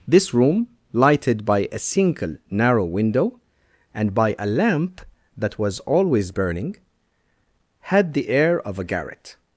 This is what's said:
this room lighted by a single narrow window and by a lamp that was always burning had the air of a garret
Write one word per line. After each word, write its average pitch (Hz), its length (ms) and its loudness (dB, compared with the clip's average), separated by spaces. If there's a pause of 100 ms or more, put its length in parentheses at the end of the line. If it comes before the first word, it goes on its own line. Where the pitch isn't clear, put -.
this 175 260 4
room 147 340 2 (260)
lighted 120 520 2
by 101 260 0
a - 80 -8
single 156 560 -2 (140)
narrow 113 360 2
window 110 540 0 (540)
and 107 200 -2
by 110 240 2
a 104 80 -6
lamp 170 560 -2 (340)
that - 220 -6
was 104 220 -2
always 131 520 0
burning 95 460 -4 (1040)
had 180 340 0
the 143 140 -2
air 156 320 2
of 98 180 -8
a 95 60 -6
garret - 540 -8 (180)